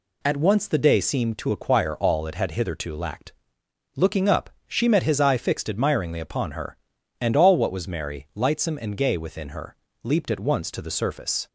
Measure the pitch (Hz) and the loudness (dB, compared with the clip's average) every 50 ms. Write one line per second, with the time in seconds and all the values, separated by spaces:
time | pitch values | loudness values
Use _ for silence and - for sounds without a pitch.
0 | _ _ _ _ _ 143 143 143 151 185 208 208 - - - 143 127 147 123 101 | _ _ _ _ _ -2 0 2 4 4 4 4 2 0 0 4 6 6 6 6
1 | - - - 131 117 113 110 - - 135 107 - - - 131 113 87 78 76 - | 2 0 0 0 0 0 -2 -2 -2 -2 -2 -2 0 2 2 2 2 0 -2 0
2 | 98 92 82 78 78 80 78 87 104 85 78 107 117 92 78 _ - 87 78 78 | 2 2 2 2 -2 -4 -2 -2 -4 -2 -2 -2 -2 -2 -4 _ -6 -8 -6 -6
3 | 85 80 - - _ - _ _ _ _ _ _ _ _ _ _ _ _ _ 131 | -6 -6 -8 -10 _ -20 _ _ _ _ _ _ _ _ _ _ _ _ _ 0
4 | 160 196 - 196 185 202 175 - - - _ _ _ _ - - 233 240 226 190 | 0 2 2 2 2 2 2 2 0 -6 _ _ _ _ -4 0 2 4 4 4
5 | 110 143 147 131 143 139 135 120 - 190 170 - - - 101 101 127 151 147 110 | 4 2 2 2 2 2 2 2 0 -2 -2 -2 -4 -6 -2 0 0 0 0 0
6 | 90 82 82 82 80 - - 135 110 78 71 - 76 - - _ _ _ _ _ | -2 -4 -4 -6 -6 -6 -4 -4 -4 -4 -4 -8 -8 -8 -10 _ _ _ _ _
7 | _ _ _ _ 123 117 117 139 170 190 185 143 117 - 92 95 87 95 87 80 | _ _ _ _ -2 2 4 6 6 6 6 4 2 0 -2 -4 -6 -6 -6 -6
8 | 76 71 73 71 - _ _ 101 117 139 156 - - 165 156 139 113 107 104 95 | -6 -6 -6 -8 -12 _ _ -2 -2 -2 0 -2 -4 -4 -4 -4 -6 -6 -4 -2
9 | 139 135 101 85 80 82 - 80 76 73 71 82 - - _ _ _ _ _ _ | 0 0 0 -2 -4 -6 -8 -8 -10 -8 -8 -10 -12 -12 _ _ _ _ _ _
10 | - 117 143 165 - - 107 90 101 135 143 98 80 - - - 78 82 - - | -4 -2 -2 -2 0 -2 -4 -2 0 -2 -2 -2 -2 -6 -8 -8 -8 -6 -4 -2
11 | 117 98 - - 65 - - - - _ | -4 -4 -4 -6 -8 -6 -6 -6 -6 _